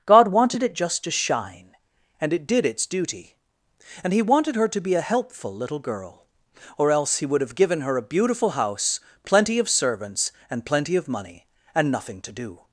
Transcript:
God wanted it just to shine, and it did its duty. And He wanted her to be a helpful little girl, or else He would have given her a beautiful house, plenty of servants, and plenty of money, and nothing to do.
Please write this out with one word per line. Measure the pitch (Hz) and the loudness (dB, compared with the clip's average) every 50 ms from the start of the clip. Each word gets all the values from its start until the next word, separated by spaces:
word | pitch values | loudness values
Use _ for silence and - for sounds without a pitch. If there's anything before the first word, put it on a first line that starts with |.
| _ | _
God | - 202 226 233 202 | 10 10 10 10 8
wanted | 185 220 247 247 - 240 254 | 4 2 2 2 0 -2 -2
it | 226 170 | -2 -2
just | 151 170 170 - - - | -4 -4 -4 -4 -6 -6
to | 170 | -6
shine, | - - - - 147 120 101 95 90 87 90 92 _ _ _ _ _ _ _ _ _ _ | -6 -4 -2 -2 -2 -2 -2 -8 -16 -20 -20 -20 _ _ _ _ _ _ _ _ _ _
and | 156 151 165 | -4 -2 -2
it | 170 147 | -4 -2
did | 139 233 254 160 | 0 0 2 2
its | 123 113 - - | 0 -2 -2 -6
duty. | - 180 190 175 - - 92 82 - _ _ _ _ _ _ _ _ _ _ _ - - - - | -4 -2 -4 -4 -4 -6 -12 -14 -20 _ _ _ _ _ _ _ _ _ _ _ -20 -20 -6 -4
And | 180 185 | 0 0
He | 226 | 2
wanted | 226 202 269 302 302 311 254 | 4 4 4 4 4 0 0
her | 220 226 | 0 -2
to | 220 - 208 | 0 -2 -4
be | 170 190 180 | -2 0 -2
a | 170 | -2
helpful | - - 214 247 214 - - - - 104 98 | 0 0 -2 -2 -2 -4 -14 -12 -10 -10 -8
little | 104 123 123 151 147 | -8 -8 -8 -8 -8
girl, | 131 127 110 98 95 87 - _ _ _ _ _ _ _ _ - - - - | -6 -6 -8 -6 -8 -14 -18 _ _ _ _ _ _ _ _ -20 -20 -20 -2
or | - 147 151 | 0 2 4
else | 151 147 143 135 - | 4 2 2 -2 -2
He | - 151 | -4 -2
would | 139 143 139 | 0 0 0
have | 135 117 120 | 0 -2 2
given | - 190 170 175 156 | 2 2 2 2 -2
her | 135 135 131 | -2 -2 -2
a | 127 117 | -2 -4
beautiful | - 147 180 226 240 240 - 240 202 | -2 0 0 0 0 0 0 -2 -2
house, | 135 139 113 104 104 - - - - - _ - _ _ _ | 0 0 -2 -2 -2 -4 -4 -4 -4 -6 _ -18 _ _ _
plenty | - 196 202 214 214 226 233 | 2 4 4 4 4 0 -2
of | 220 - | 0 0
servants, | - - 147 127 117 95 104 101 101 - - - _ _ - _ | 0 0 0 -2 -2 -4 -10 -10 -6 -6 -6 -6 _ _ -12 _
and | 131 120 - | -8 -8 -4
plenty | - 147 147 147 160 180 | -2 -2 0 0 0 -2
of | 180 165 143 | -2 -2 -4
money, | 127 104 98 85 85 87 _ _ _ _ _ _ _ | -8 -8 -8 -12 -18 -20 _ _ _ _ _ _ _
and | 165 156 143 | 0 2 2
nothing | 127 113 - - 104 92 | 0 -2 -6 -10 -14 -12
to | - - | -14 -14
do. | 107 117 123 107 85 - _ _ | -12 -10 -10 -10 -12 -16 _ _